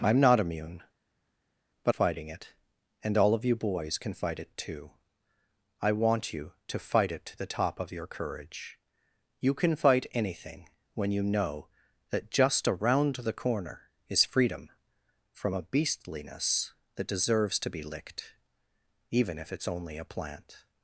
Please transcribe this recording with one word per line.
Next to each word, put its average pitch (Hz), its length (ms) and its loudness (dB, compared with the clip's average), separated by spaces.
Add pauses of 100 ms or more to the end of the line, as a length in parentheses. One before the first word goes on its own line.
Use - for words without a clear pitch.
"I'm 113 160 6
not 123 200 8
immune, 82 420 -4 (1000)
but 120 120 2
Fighting 85 400 0
it, - 260 -14 (480)
and 107 140 0
all 104 180 6
of 113 120 -2
you 120 100 4
boys 90 420 -4
can 98 160 -6
fight 82 260 -4
it - 180 -12
too. 76 340 -10 (880)
I 107 140 2
want 113 400 2
you 78 180 -8 (160)
to 113 100 -6
fight 101 340 0
it 80 140 -8
to - 120 -16
the 98 80 -6
top 90 340 -2
of 87 140 -6
your 85 120 -6
courage. - 720 -10 (640)
You 135 140 2
can 165 240 2
fight 127 340 6
anything 87 560 -4 (260)
when 101 180 0
you 101 120 2
know 92 460 0 (400)
that - 200 -2
just - 380 2
around 127 480 2
the 117 180 -4
corner - 580 -4 (180)
is - 160 4
freedom 98 440 0 (600)
from 95 220 -2
a 92 80 -2
beastliness - 1120 -4 (220)
that 98 120 -4
deserves 107 520 0
to 98 100 -4
be 85 120 -8
licked - 520 -12 (800)
even 101 280 0
if 82 120 -10
it's 92 160 -6
only 85 300 -6
a 80 60 -8
plant. - 640 -10 (180)